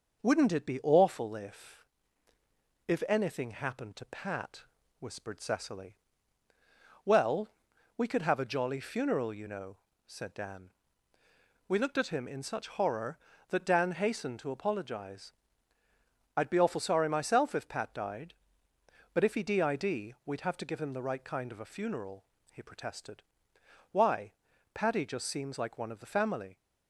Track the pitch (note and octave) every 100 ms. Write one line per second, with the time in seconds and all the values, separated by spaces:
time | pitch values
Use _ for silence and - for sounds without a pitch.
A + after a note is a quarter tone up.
0 | _ _ G#3+ D4+ B3+ D#3 C#3 C3 D3+ D#3+
1 | F#3+ - A2+ G#2+ G2+ - - - _ _
2 | _ _ _ _ _ _ _ _ - E3
3 | - G#3+ F#3 - A#2+ G#2 C#3 B2+ A2 -
4 | - - G3 D3+ - - - _ _ _
5 | B2 - - G#2 - A2 - G2 F#2+ _
6 | _ _ _ _ _ _ _ _ - -
7 | - G#3+ A2+ D#3+ G#3+ _ _ _ _ -
8 | A#3+ B3 E3 C3+ B2+ C#3 B2+ C3+ - A3
9 | C#4 E3 A#2 G#2 G#2 G2+ F#2+ F#2 _ _
10 | _ - G#2 - G2+ F#2+ F#2 _ _ _
11 | _ _ _ _ _ _ _ G3 C4+ -
12 | B3 D3 B2 C3+ - - - - F#3 A2+
13 | A2+ - _ - _ F#3 F#3 F3 F3+ E3+
14 | G#3 A3+ C#3+ A#2 C#3+ C3 G#3 G#3 D3 A2
15 | G2 G2 - _ _ _ _ _ _ _
16 | _ _ _ - D3+ F3+ E3+ D#3+ - D#3+
17 | D#3 D3+ D3 A#3 C#4+ D3+ - C#3 A2 -
18 | G2+ G#2 E3+ - _ _ _ _ _ -
19 | - F3+ G#3+ - G3 G3+ D#3 C#3+ G3 C#3
20 | G#2+ - - C#3+ F#3 - D3 D#3 D3+ C3
21 | C3 C3+ - C#3+ B2 G#2 A2 - A3 D#3
22 | G2 G2 _ _ _ - - - A#2 -
23 | - - _ _ _ _ _ - _ F#3
24 | A3 A2 G#2 _ _ _ _ - A3 A3
25 | C3+ B2+ - D3+ C#3 C3 A2+ - A2+ A2
26 | - G3+ A3 D3+ F#2+ F#2 _ _